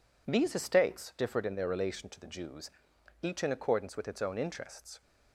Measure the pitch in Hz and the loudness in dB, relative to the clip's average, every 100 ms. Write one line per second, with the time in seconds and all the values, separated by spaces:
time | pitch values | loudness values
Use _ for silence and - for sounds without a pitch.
0 | _ _ - 202 330 165 - 185 147 - | _ _ 2 4 4 0 6 6 6 0
1 | - - 123 - 104 98 90 92 95 - | -14 -4 0 0 -2 0 0 2 0 -2
2 | - - 76 92 82 71 - _ _ _ | -12 -14 -12 -8 -8 -10 -14 _ _ _
3 | - _ 175 180 156 131 - 110 95 - | -20 _ -6 -2 -2 0 2 2 2 -6
4 | 104 92 98 98 160 - - - - - | -6 -2 -2 0 -4 -4 -12 -14 -16 -20
5 | _ _ _ | _ _ _